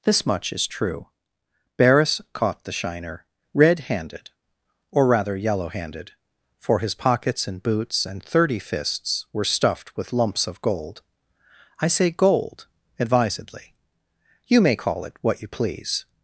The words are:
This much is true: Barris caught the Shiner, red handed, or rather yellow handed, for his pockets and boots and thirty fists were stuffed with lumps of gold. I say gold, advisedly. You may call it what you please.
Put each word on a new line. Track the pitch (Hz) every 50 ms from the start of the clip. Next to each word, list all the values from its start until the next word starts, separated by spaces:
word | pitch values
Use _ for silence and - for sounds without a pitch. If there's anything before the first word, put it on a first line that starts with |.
| _
This | 208 208 - -
much | 147 101 90 - -
is | - - -
true: | - - - 113 92 80 71 - _ _ _ _ _ _ _ _ _ _ _ _ _ _
Barris | - 123 127 131 147 156 - - - - _ _
caught | - 113 101 87 _ _
the | 98
Shiner, | - - - 90 85 87 85 82 82 - _ _ _ _ _ _ _
red | 139 147 160 175 165
handed, | 139 - 120 90 82 78 - - _ - _ _ _ _ _ _ _ _ _ _ _ _
or | - 143 135
rather | 123 123 110 98 101 98
yellow | 95 101 110 104 95 87 82
handed, | - 101 85 78 78 80 - - _ _ _ _ _ _ _ _ _
for | _ - - 117 98
his | 113 104 -
pockets | - - 131 123 - - 131 123 - -
and | - 92 92
boots | _ 120 110 107 117 _ - - -
and | 92 98 98 -
thirty | - - 165 170 156 123
fists | 101 - - - 78 73 - - - _ - - - - _
were | - 107 101
stuffed | - - - - 113 87 - - - _
with | - 95 - 123
lumps | 120 117 104 92 - -
of | - - - -
gold. | 120 98 82 78 80 - - _ _ _ _ _ _ _ _ _ _ _ _ - _ _ -
I | -
say | 165 - - 185 170
gold, | 165 - 190 196 180 120 - - - - - _ _ _ _ _ _ -
advisedly. | 123 110 127 123 117 104 - - - - - - - _ _ _ _ _ _ _ _ _ _ _ _ _ _ _ _
You | _ 240 247
may | 196 147 110
call | - - 101 82 87 82
it | 82 _ _
what | - 117 104 -
you | 110 -
please. | - - 120 95 78 - - - - - - _ _ _